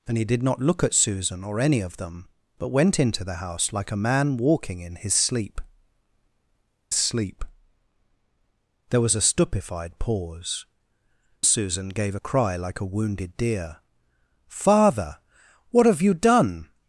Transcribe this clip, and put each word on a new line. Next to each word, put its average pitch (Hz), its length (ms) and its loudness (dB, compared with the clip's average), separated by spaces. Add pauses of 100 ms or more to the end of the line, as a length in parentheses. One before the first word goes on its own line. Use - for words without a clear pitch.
And 117 100 -2
he 113 80 0
did 120 160 0
not 131 180 0
look 151 240 2
at 127 100 0
Susan 95 500 -2
or 104 160 -4
any 139 200 2
of 92 180 -8
them, 87 320 -10 (280)
but - 120 -6
went 147 300 2
into 117 240 0
the 90 120 -6
house 85 360 -4
like 101 200 -6
a 110 40 -2
man 131 420 0
walking 117 440 0
in 85 140 -12
his 98 180 -4
sleep - 480 -2 (1300)
sleep. - 500 -4 (1400)
There 123 120 2
was 113 140 2
a 104 60 -2
stupefied 87 760 -2
pause. 85 680 -6 (760)
Susan 95 460 0
gave 101 260 -4
a 101 40 -6
cry 104 380 0
like 90 240 -6
a 101 60 -4
wounded 98 520 -4
deer. 98 420 -4 (680)
"Father! 190 720 2 (500)
what 233 160 6
have 175 160 4
you 202 120 4
done?" 165 560 4 (200)